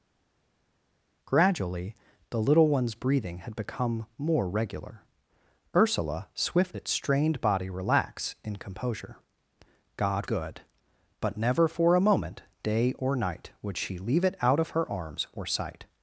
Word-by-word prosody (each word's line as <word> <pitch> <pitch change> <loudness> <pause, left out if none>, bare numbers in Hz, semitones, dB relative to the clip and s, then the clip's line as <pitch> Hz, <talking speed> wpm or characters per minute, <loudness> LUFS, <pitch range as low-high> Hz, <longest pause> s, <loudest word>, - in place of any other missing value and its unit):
Gradually 105 - +2 0.3
the 115 -2 -1
little 155 +6 +7
one's 125 -6 +1
breathing 120 -7 -1
had 110 +3 -10
become 115 +1 -3
more 150 - +1
regular. 105 0 -5 0.7
Ursula, - - +3
swift 180 +1 +1
its - - -5
strained 145 0 +2
body 95 -4 +1
relax 95 0 0
in 105 -2 -5
composure. 110 +4 -6 0.8
God 100 +1 0
good! 80 -9 -4 0.6
but 105 0 -2
never 125 +9 +3
for 170 +2 +4
a 180 - +5
moment, 205 0 +2 0.2
day 115 +4 +2
or 135 +1 0
night, 90 -10 -4
would 100 -4 -6
she 95 - -3
leave 125 - +1
it 185 - +2
out 125 +5 +4
of 165 - 0
her 165 0 0
arms 80 -7 -4
or - - -8
sight. - - -3
115 Hz, 140 wpm, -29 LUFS, 100-150 Hz, 0.8 s, little